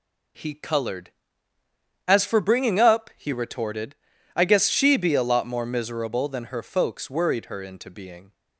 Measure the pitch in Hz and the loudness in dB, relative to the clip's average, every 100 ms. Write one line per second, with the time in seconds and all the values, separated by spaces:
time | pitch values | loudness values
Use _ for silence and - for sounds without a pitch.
0 | _ _ _ - 160 147 - 151 117 95 | _ _ _ -10 -10 -10 0 0 0 -6
1 | 90 _ _ _ _ _ _ _ _ _ | -10 _ _ _ _ _ _ _ _ _
2 | - 196 - 220 185 247 262 185 233 226 | 2 2 4 0 4 2 2 4 4 4
3 | - _ 147 123 117 - 110 107 120 _ | -2 _ -6 -4 -4 -4 -6 -4 -8 _
4 | _ _ _ - 175 202 - - 277 269 | _ _ _ -2 4 4 2 2 2 2
5 | 170 139 123 120 110 120 120 123 113 117 | 2 0 2 0 0 -4 -2 -4 -4 -6
6 | 113 120 143 131 117 123 - 185 147 - | -4 -2 -4 -6 -8 -10 -4 -2 -2 -4
7 | - 139 170 123 - 101 95 95 101 95 | -8 -2 0 -2 -4 -10 -10 -12 -16 -14
8 | 92 87 98 _ _ | -14 -14 -20 _ _